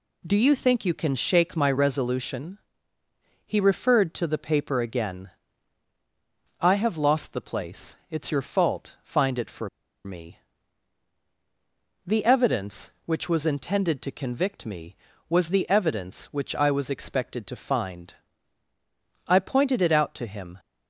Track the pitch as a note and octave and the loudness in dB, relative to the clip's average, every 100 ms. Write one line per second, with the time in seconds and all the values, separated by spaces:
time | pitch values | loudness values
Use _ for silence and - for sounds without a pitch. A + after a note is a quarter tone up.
0 | _ _ D#3 G3+ B3+ C#4+ B3+ B3 F#3 E3 | _ _ 0 2 4 4 2 2 0 0
1 | D#3 C3+ - F3 E3+ E3 C#3+ C3+ C#3+ C3+ | 0 0 2 2 2 2 2 4 2 2
2 | B2 B2+ - B2 D#3 G3+ _ _ _ _ | -2 -2 -4 -8 -10 -14 _ _ _ _
3 | _ _ _ _ _ G#3 G3 F#3+ - A#3+ | _ _ _ _ _ 2 2 2 2 4
4 | F3+ - E3 D3+ - D3+ - C3 A#2 A#2+ | 2 -2 -2 -2 0 -2 0 -2 0 -2
5 | G#2+ F#2 F#2 _ _ _ _ _ _ _ | -2 -4 -12 _ _ _ _ _ _ _
6 | _ _ _ _ _ _ F3 G3+ A3 D#3+ | _ _ _ _ _ _ 2 2 0 0
7 | C#3+ D#3 - B2+ - A2 F2 - - - | 2 0 -2 -10 -4 -6 -6 -12 -18 -20
8 | _ D#3 - C#3+ - - E3 F#2 - _ | _ -8 -2 -4 -2 0 0 0 -10 _
9 | _ D#3+ C3+ B2 A2+ - G#2 _ _ _ | _ 0 0 0 -6 -6 -10 _ _ _
10 | G2 F2+ E2 - _ _ _ _ _ _ | -12 -10 -12 -20 _ _ _ _ _ _
11 | _ _ _ _ _ _ _ _ _ _ | _ _ _ _ _ _ _ _ _ _
12 | F3 A3 G#3 B3+ A#3 A#2 G2+ - - _ | -2 2 4 4 4 0 -4 -10 -20 _
13 | - D#3+ - E3 D#3 C#3+ - G3+ F3+ C#3 | -4 -4 0 0 0 -2 -2 0 0 -2
14 | - - B2+ A#2+ G3 - A2 F2+ E2 - | -6 -6 -6 -2 -4 -4 -8 -8 -10 -18
15 | _ _ _ E3+ D#3+ F#3+ - G3+ F3 A2 | _ _ _ 0 2 0 2 2 2 -2
16 | F2+ - - C#3+ C3+ - D3 C#3+ C#3 C3+ | -8 -12 -6 -6 -4 0 0 0 -2 -6
17 | - C3+ - B2 G#2 B2 - B2+ G2 F2 | -2 -4 -2 -8 -8 -12 -2 -2 -2 -8
18 | F2 - _ _ _ _ _ _ _ _ | -16 -20 _ _ _ _ _ _ _ _
19 | _ _ - F#3 F#3+ C4 C#4 B3 F3 D#3 | _ _ 2 2 2 0 2 2 4 4
20 | D3+ - A2 G2+ F2+ F#2 _ _ | 2 -4 -8 -8 -10 -14 _ _